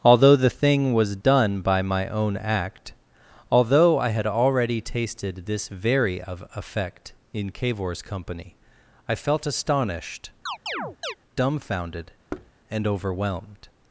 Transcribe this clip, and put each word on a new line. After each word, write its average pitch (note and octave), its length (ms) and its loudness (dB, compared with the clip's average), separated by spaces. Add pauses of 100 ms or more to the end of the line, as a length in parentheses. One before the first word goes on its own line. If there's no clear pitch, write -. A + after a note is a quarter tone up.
Although B2 320 8
the B2+ 140 4
thing C#3 440 2
was G#2+ 220 2
done G2+ 460 2
by F#2+ 200 2
my F#2+ 260 -2
own G#2+ 280 -2
act, G2 580 -6 (580)
although C#3 480 4
I A#2+ 100 0
had G#2+ 160 -2
already A#2+ 560 0
tasted G2 640 -6
this G#2+ 240 -4
very G#2 520 0
of F#2 240 -10 (100)
effect - 580 -8 (200)
in G2+ 180 -4
Cavor's G2 500 -4
company, F2 560 -10 (520)
I A#2 60 0
felt D3 320 -2
astonished, B2+ 840 -4 (1040)
dumbfounded, F#2 760 -4 (600)
and G#2+ 160 -2
overwhelmed. G2 800 -4 (240)